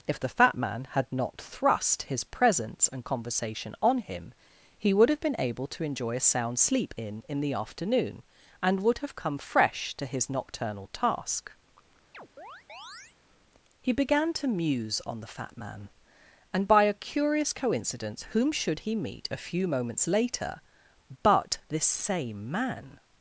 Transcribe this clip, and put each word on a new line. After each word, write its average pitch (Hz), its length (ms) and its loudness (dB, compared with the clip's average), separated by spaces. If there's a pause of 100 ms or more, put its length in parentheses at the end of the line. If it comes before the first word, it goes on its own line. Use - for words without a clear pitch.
If 147 120 -2
the 127 100 -2
fat - 260 6
man 120 360 -4
had 135 200 2
not 127 280 -2
thrust - 640 0
his - 200 -4
presence 156 680 2
and 131 160 -8
conversation 113 760 -4
on 254 180 4
him 92 340 -8 (440)
he 196 160 2
would 214 160 8
have 294 100 0
been 294 180 0
able 127 300 -2
to - 160 -6
enjoy 127 320 -2
a 123 100 0
sound 120 320 2
sleep - 400 2
in 110 320 -6
in 143 100 -2
the 143 140 0
afternoon, 139 720 -2 (400)
and 190 160 2
would 226 180 2
have - 180 -8
come 147 220 -4
fresh - 560 2
to 139 140 -6
his 123 200 -2
nocturnal 107 600 -6
task. - 640 -2 (2250)
He 254 120 -2
began 294 420 2
to - 140 -2
muse 147 580 0
on 117 140 -6
the 107 80 -12
fat - 280 -12
man. 104 340 -10 (600)
And 190 140 0
by 208 180 10
a 208 100 4
curious 294 600 0
coincidence 113 760 -2
whom 254 200 4
should - 280 -2
he 220 160 -4
meet 143 340 -6
a - 80 -4
few 180 280 -2
moments 127 420 -2
later 214 540 0 (600)
but - 360 4 (100)
this 151 180 0
same 117 640 -2
man! 165 480 -6 (240)